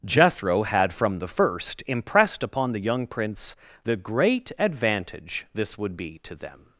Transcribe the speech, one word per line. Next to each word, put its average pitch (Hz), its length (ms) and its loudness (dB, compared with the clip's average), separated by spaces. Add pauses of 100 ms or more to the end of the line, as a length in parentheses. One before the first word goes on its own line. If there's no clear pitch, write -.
Jethro 107 600 4
had 95 300 2
from 98 260 0
the 92 80 -6
first - 580 -2
impressed 160 560 2
upon 127 300 -2
the 110 80 -2
young 120 260 -2
prince 107 500 -6 (280)
the 117 140 0
great 139 640 0
advantage 107 960 -2
this 104 220 -4
would 101 200 -4
be 82 240 -10
to - 160 -14
them. 69 440 -16